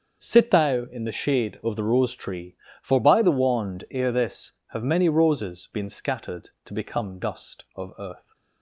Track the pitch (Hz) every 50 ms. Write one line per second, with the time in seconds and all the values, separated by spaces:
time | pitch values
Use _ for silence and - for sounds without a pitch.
0 | _ _ _ _ - - - 233 226 - - 165 156 147 131 123 120 131 120 120
1 | 113 113 107 - - 147 139 127 113 104 - - - 113 107 107 104 110 120 131
2 | 131 120 - - - 107 95 90 87 90 _ _ _ - - - _ - 135 127
3 | 107 143 175 226 220 185 147 127 127 131 123 117 104 98 92 90 - _ - 131
4 | 127 127 117 127 120 107 - - - - _ _ _ _ - 113 113 135 156 180
5 | 180 165 151 156 165 160 151 120 110 92 90 - - - - 110 98 101 - -
6 | - - 131 113 - - 90 85 - - _ _ _ - 101 107 104 - - 123
7 | 110 98 95 92 117 107 98 - - - - - - _ _ 92 95 95 - -
8 | 101 92 90 - _ _ _ _ _ _ _ _